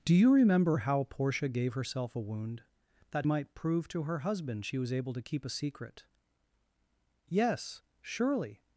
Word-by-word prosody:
"Do 170 Hz, -, +6 dB
you 225 Hz, +8 st, +9 dB
remember 180 Hz, -11 st, +7 dB
how 140 Hz, -1 st, +1 dB
Portia 135 Hz, +1 st, -1 dB
gave 125 Hz, -1 st, -2 dB
herself 125 Hz, -1 st, -4 dB
a -, -, -3 dB
wound, 110 Hz, +1 st, -7 dB, 0.5 s
that 150 Hz, -1 st, -1 dB
might 150 Hz, -1 st, 0 dB
prove 165 Hz, 0 st, -1 dB
to 170 Hz, -3 st, -4 dB
her 165 Hz, +2 st, -3 dB
husband 145 Hz, -, -4 dB
she 135 Hz, -, -3 dB
was 125 Hz, -1 st, -3 dB
able 130 Hz, 0 st, -3 dB
to 125 Hz, -, -7 dB
keep 140 Hz, +4 st, -6 dB
a -, -, -6 dB
secret?" 145 Hz, +4 st, -7 dB, 1.2 s
"Yes, 215 Hz, +7 st, 0 dB, 0.2 s
surely!" 235 Hz, -, -2 dB
140 Hz, 165 wpm, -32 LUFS, 125-170 Hz, 1.2 s, you